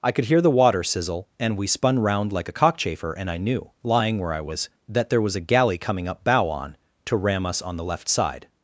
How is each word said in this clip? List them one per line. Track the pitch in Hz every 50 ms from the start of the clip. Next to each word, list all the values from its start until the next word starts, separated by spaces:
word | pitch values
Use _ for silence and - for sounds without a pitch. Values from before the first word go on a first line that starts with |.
| -
I | 123
could | 123 - 123
hear | 107 151 170
the | 170 165 135
water | 123 127 123 104 92
sizzle, | 87 - - 92 85 87 85 87 101 _ _ -
and | 120 113 107
we | 98 101
spun | 98 - - - 131 131 127
round | 110 104 101 101 104 104 101
like | 90 85 -
a | -
cockchafer | - 151 165 165 - - - 82 - - 82 -
and | - 95 90
I | 85
knew, | 87 95 113 127 104 - - _ _ -
lying | 117 113 117 110 110 110
where | 101 90 85 80
I | 78
was, | 76 76 80 78 - - _ _ _
that | - 107 120 113 -
there | 131 117
was | 107 104 90
a | 98 85
galley | - 120 127 127 113 92
coming | 85 - - 101 90 87
up | 90 90 _ -
bow | 120 123 127 98
on, | 82 78 69 67 71 - _ _ _ _ _ _
to | - 120
ram | 104 92 101 98 95 92
us | 90 87 -
on | - 90 90
the | 82 85
left | 87 85 - -
side. | - - - 98 73 64 64 - _ _ _